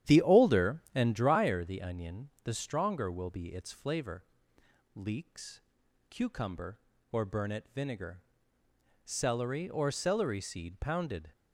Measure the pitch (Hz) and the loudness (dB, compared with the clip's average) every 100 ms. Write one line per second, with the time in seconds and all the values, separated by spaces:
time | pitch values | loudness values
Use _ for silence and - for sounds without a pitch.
0 | - 156 165 196 247 104 92 160 - 131 | 8 8 10 8 8 6 4 -2 -6 0
1 | 117 110 127 185 190 90 87 95 90 87 | 2 4 2 4 2 -2 -4 -6 -6 -6
2 | 85 92 139 _ - 113 - 147 202 180 | -8 -10 -14 _ -8 -8 -4 -2 -2 -2
3 | 98 87 90 90 85 90 - - 139 160 | -4 -4 -6 -6 -8 -10 -12 -8 -4 -4
4 | 120 82 _ _ _ _ _ _ _ 110 | -4 -10 _ _ _ _ _ _ _ -8
5 | 98 107 - - - - _ _ _ _ | -4 -4 -8 -16 -16 -18 _ _ _ _
6 | _ - 240 - 107 87 87 107 _ _ | _ -6 -6 -2 -6 -4 -10 -12 _ _
7 | _ 117 101 107 101 107 - - 139 107 | _ -4 -2 -2 -2 -6 -8 -8 -6 -6
8 | 87 90 _ _ _ _ _ _ _ _ | -10 -12 _ _ _ _ _ _ _ _
9 | - - 131 120 123 139 180 - 143 - | -10 -2 -2 0 -2 -4 -4 -2 -2 0
10 | 175 214 170 98 - 92 85 92 139 170 | 0 0 0 -2 -6 -8 -10 -6 -4 -2
11 | 165 87 78 _ _ | -4 -6 -8 _ _